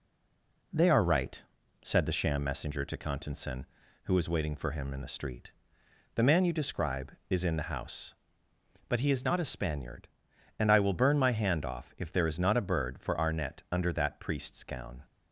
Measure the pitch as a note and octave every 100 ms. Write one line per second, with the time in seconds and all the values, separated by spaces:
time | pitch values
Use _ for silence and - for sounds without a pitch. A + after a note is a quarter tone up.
0 | _ _ _ _ _ _ _ D3 F3+ C3+
1 | F2 D2 C2 - - _ _ _ - F#2+
2 | D#2 D#2 D#2+ C#2+ C#2+ C2+ D2+ D2 C#2 D2
3 | D#2 C#2 - C#2+ - B1+ C2 _ _ _
4 | - F#2 E2+ E2+ D2+ D2+ D2+ D2 C2+ C2+
5 | C2+ - C2+ B1 - _ _ _ _ _
6 | _ - B2 E3+ F3+ D#3+ C#3+ - D2+ C2+
7 | C2+ - _ F2+ E2+ D#2+ D2+ C#2 A#1 -
8 | - _ _ _ _ _ _ _ _ B2
9 | C#3+ C3 C#3+ F3+ D#3+ - F2 D2 A#1+ A#1
10 | - _ _ _ _ - G#2+ G#2+ G2 F2
11 | C3 D3 B2+ A2 G2+ E2 C2+ B1 - -
12 | D2+ F#2+ E2 D#2 F#2 A#2 F#2+ E2 B1+ C2+
13 | - E2+ D#2+ D#2+ C#2 - _ F2 F2 D#2
14 | C#2+ - - D2 - - - C2 A#1 B1+
15 | - _ _